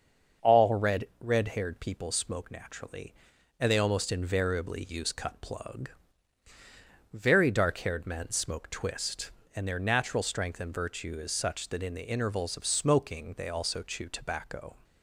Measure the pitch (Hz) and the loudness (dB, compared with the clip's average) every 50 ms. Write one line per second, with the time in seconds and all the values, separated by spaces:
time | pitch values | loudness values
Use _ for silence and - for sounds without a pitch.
0 | _ _ _ _ _ _ _ _ - 113 117 117 110 101 110 101 104 104 98 92 | _ _ _ _ _ _ _ _ 6 8 10 10 10 8 4 2 4 4 2 2
1 | - - _ _ - 117 117 113 110 107 - 107 95 87 80 _ - 98 95 _ | -2 -6 _ _ 0 2 2 2 2 2 -2 -4 -4 -4 -6 _ -6 -8 -6 _
2 | 92 82 - - - - 90 87 - - - 82 - - - - - - - 95 | -6 -4 -2 -4 -4 -4 -6 -8 -8 -10 -14 -16 -14 -14 -14 -14 -14 -12 -12 -12
3 | 95 - _ _ _ _ _ _ _ _ _ _ 123 113 110 104 104 104 101 92 | -12 -14 _ _ _ _ _ _ _ _ _ _ 2 4 6 6 6 6 4 2
4 | - - 107 90 90 87 98 95 92 92 90 87 85 92 92 95 95 - 85 82 | 2 0 -2 -2 0 2 2 4 4 4 2 0 -2 -4 -6 -8 -6 -6 -6 -4
5 | 82 - - - - - - - - - - - - - - 113 127 - - _ | -4 -4 -6 -4 -6 -6 -8 -8 -12 -10 -10 -10 -8 -10 -8 -8 -10 -10 -12 _
6 | _ _ _ _ _ _ _ _ _ - - - - - - - - - - _ | _ _ _ _ _ _ _ _ _ -20 -20 -20 -20 -20 -20 -20 -20 -20 -20 _
7 | _ _ - 110 - 123 156 196 180 135 101 104 95 87 - - - 101 85 82 | _ _ -16 0 4 6 6 8 6 6 4 4 4 4 2 0 -4 -4 -4 -2
8 | 78 92 85 82 87 - - - - - 82 78 - - - - - - - - | -6 -6 -6 -6 -6 -4 -4 -4 -2 -2 -6 -6 -8 -10 -8 -4 -4 -4 -4 -4
9 | - - - - - - - - - _ _ 107 98 95 90 90 95 107 117 127 | -6 -6 -6 -6 -12 -14 -14 -20 -20 _ _ -6 -4 -2 -2 0 2 2 2 2
10 | - - - 117 95 - - - 92 87 87 - 92 87 - 90 87 85 - - | 2 0 -2 -2 -2 0 -2 -2 -4 -4 -4 -6 -8 -6 -4 -4 -4 -4 -6 -8
11 | - 85 80 78 78 85 - - - 92 - - - - - 87 92 92 85 85 | -8 -8 -8 -6 -6 -4 -4 -2 -2 -2 -4 -4 -8 -6 -6 -6 -4 -6 -6 -8
12 | 87 - 113 123 117 107 101 98 87 - - - - - - - - 143 147 139 | -6 -4 -2 0 0 0 0 -2 -2 -4 -6 -6 -4 -2 -2 2 4 4 4 4
13 | - - - 80 85 87 87 - 92 87 85 85 85 - - 85 80 - - - | 4 0 -10 -10 -8 -10 -8 -6 -6 -4 -4 -2 -2 -2 -4 -4 -6 -8 -8 -8
14 | 87 82 - - - - 82 80 - - - - - - - _ _ _ _ _ | -8 -10 -10 -10 -6 -6 -6 -6 -6 -10 -12 -12 -12 -14 -18 _ _ _ _ _